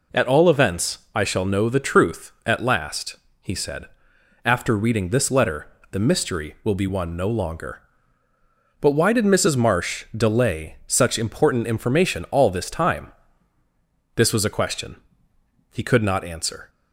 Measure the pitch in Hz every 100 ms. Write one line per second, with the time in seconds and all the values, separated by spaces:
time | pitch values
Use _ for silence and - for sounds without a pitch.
0 | _ 110 123 139 175 143 120 85 - -
1 | _ 110 98 95 95 98 117 135 - 196
2 | 98 - - _ - 110 120 104 76 -
3 | - - _ _ - 92 - 71 - _
4 | _ _ _ _ 117 123 - 107 117 110
5 | 90 123 - 131 113 73 - _ _ 95
6 | 117 180 - 87 76 - 113 95 95 95
7 | 85 85 95 113 85 80 64 - _ _
8 | _ _ _ _ _ _ _ _ 147 143
9 | 180 240 202 185 - 131 117 90 - -
10 | - 110 113 110 123 80 78 - - -
11 | 123 - 110 - 151 123 113 110 120 147
12 | 185 - - 135 120 90 - - 165 80
13 | - _ _ _ _ _ _ _ _ _
14 | _ - 113 113 101 - 95 - - -
15 | _ _ _ _ _ _ _ - - 123
16 | 107 92 87 80 - - - _ _